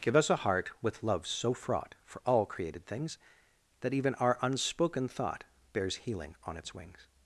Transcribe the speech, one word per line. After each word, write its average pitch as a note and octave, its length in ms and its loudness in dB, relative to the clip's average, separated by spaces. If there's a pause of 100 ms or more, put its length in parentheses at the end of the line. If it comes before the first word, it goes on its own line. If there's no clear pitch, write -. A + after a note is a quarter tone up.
Give A#2 140 2
us D3+ 160 6
a F3 60 6
heart F#2 340 2 (100)
with A2 220 -2
love G2 240 0
so - 260 0
fraught - 400 -2 (100)
For - 220 -16
all A#2 220 4
created E2+ 400 -8
things, C#3+ 320 -6 (640)
That C3 120 -2
even C3+ 220 2
our B2 260 4
unspoken C3 680 0
thought A#2+ 360 -4 (300)
Bears F#2+ 240 0
healing E2+ 460 -8
on D#2+ 140 -8
its - 160 -12
wings. F2+ 340 -16 (180)